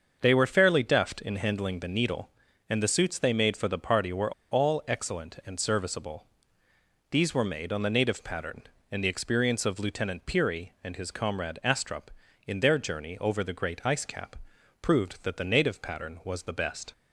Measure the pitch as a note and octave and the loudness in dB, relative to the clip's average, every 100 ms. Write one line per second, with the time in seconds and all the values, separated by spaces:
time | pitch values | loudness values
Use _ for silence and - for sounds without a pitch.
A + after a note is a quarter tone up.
0 | _ _ B2 C3 C3 - F#3+ E3 A#2 C3+ | _ _ 6 6 6 6 6 6 4 2
1 | F#2 - A2+ G2 G#2+ G2+ G2 F2+ F#2 G2 | 2 -4 -6 -2 0 0 -2 -4 -2 0
2 | A#2+ - - _ _ _ _ A2 G#2 - | 0 -2 -8 _ _ _ _ 0 2 2
3 | F#3 - C3 A2+ G#2+ G#2 G#2 F2+ - A2+ | 2 2 2 4 2 2 -2 -2 2 2
4 | F#2+ F2+ G#2+ - _ B2 C#3+ D#3 - A#2+ | 2 -2 -4 -4 _ 2 2 0 -2 -4
5 | - F2+ D#2+ - - F#2 - G#2+ F#2 - | -4 -6 -8 -14 -12 -6 0 0 0 -8
6 | D#2 D#2 _ _ _ _ _ _ _ _ | -10 -14 _ _ _ _ _ _ _ _
7 | _ D3 E3 C3+ G#2 D#2 E2+ G#2 G#2 A#2 | _ 0 2 0 -2 -4 -4 -2 2 2
8 | B2 G2+ - E2 D#2+ - - _ _ G2+ | 2 0 -6 -8 -8 -12 -20 _ _ -2
9 | F#2+ - - A#2+ B2 A#2 G#2+ F#2+ G#2 - | -2 -2 0 2 2 2 -2 -2 -6 -2
10 | G#2 F2 - - A2+ E2 F2 _ F#2+ F2+ | -4 -4 -2 0 0 -2 -8 _ -10 -8
11 | F2+ - A2 G2 E2+ D#2+ A#2 C3+ - D#2 | -10 -4 -2 -2 -6 -2 0 0 -2 -8
12 | - - _ _ - G2 B2+ D#3 - D#2+ | -10 -20 _ _ -8 2 4 4 0 -6
13 | D2+ F#2 G#2+ G#2 F#2 F2 F2+ E2+ B2+ D3 | -6 -2 -2 0 -4 -2 -4 -2 -2 -2
14 | - - - - - _ _ _ - D3+ | -4 -12 -12 -14 -16 _ _ _ 2 2
15 | F#2 - F#2+ - F#2 A#2+ D3 F#2+ - D#2+ | 2 -6 -8 -4 2 2 2 -2 -8 -8
16 | D#2+ E2 F#2+ F2+ - E2 D#2 - - _ | -10 -10 -8 -6 -6 -4 -4 -4 -16 _
17 | _ | _